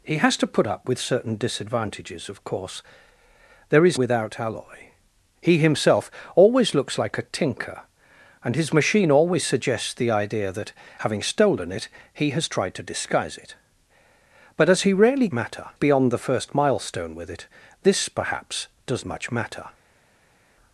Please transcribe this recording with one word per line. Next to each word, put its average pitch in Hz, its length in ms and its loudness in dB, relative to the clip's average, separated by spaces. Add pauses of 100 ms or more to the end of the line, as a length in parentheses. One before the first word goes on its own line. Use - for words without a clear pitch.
He 156 140 -4
has 247 200 2
to - 100 0
put 151 200 0
up 95 200 -6
with 127 120 -2
certain 113 380 -2
disadvantages, 104 880 -6
of - 160 -14
course; - 380 -8 (880)
there 156 160 6
is 160 140 4
without 120 460 -2
alloy. - 480 -10 (520)
He 170 180 4
himself 147 520 4 (240)
always 220 400 6
looks 135 240 0
like 113 180 -4
a 117 60 -4
tinker, - 600 -4 (600)
and 120 140 -2
his 156 160 -2
machine 160 360 4
always 156 380 4
suggests 123 460 -2
the 117 180 -2
idea 104 400 -2
that, 98 220 -10 (280)
having 107 220 -2
stolen 110 500 0
it, - 180 -8 (240)
he 147 160 -2
has 156 180 -4
tried 95 280 -4
to - 140 -12
disguise 87 460 -4
it; - 180 -20 (1000)
but 160 140 4
as 185 140 4
he 196 100 4
rarely 233 380 4
matter - 420 -8
beyond 135 380 2
the 117 120 -4
first - 300 -4
milestone 110 600 -2
with 87 160 -14
it, - 160 -16 (340)
this, - 260 2
perhaps, - 600 -6 (180)
does 120 200 -4
much - 260 -8
matter. 117 380 -6 (1040)